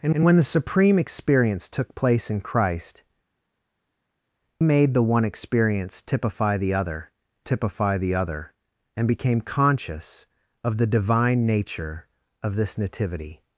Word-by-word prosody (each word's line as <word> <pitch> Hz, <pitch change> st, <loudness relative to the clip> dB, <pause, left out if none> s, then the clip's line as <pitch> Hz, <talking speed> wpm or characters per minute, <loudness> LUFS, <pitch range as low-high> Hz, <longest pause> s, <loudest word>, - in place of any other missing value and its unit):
And 155 Hz, +2 st, +1 dB
and 160 Hz, +2 st, +2 dB
when 175 Hz, 0 st, +7 dB
the 170 Hz, -, +7 dB
supreme 190 Hz, +7 st, +4 dB
experience 125 Hz, -, +1 dB
took 130 Hz, -, -5 dB
place 120 Hz, -4 st, +1 dB
in 105 Hz, -1 st, -3 dB
Christ, 85 Hz, -3 st, -3 dB, 1.6 s
made 145 Hz, -4 st, +4 dB
the 125 Hz, -, +4 dB
one 115 Hz, 0 st, +2 dB
experience 105 Hz, -4 st, -1 dB
typify 110 Hz, -5 st, -1 dB
the 95 Hz, 0 st, -2 dB
other 80 Hz, -5 st, -4 dB, 0.3 s
typify 100 Hz, -2 st, -2 dB
the 95 Hz, 0 st, -2 dB
other, 80 Hz, -5 st, -5 dB, 0.4 s
and 115 Hz, +1 st, -1 dB
became 120 Hz, -1 st, 0 dB
conscious 130 Hz, -, -1 dB, 0.4 s
of 115 Hz, -2 st, -2 dB
the 120 Hz, -, +2 dB
divine 115 Hz, +2 st, +2 dB
nature 85 Hz, -7 st, -3 dB, 0.3 s
of 105 Hz, -2 st, -4 dB
this 110 Hz, -1 st, -2 dB
nativity. 90 Hz, -7 st, -6 dB
110 Hz, 135 wpm, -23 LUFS, 95-125 Hz, 1.6 s, when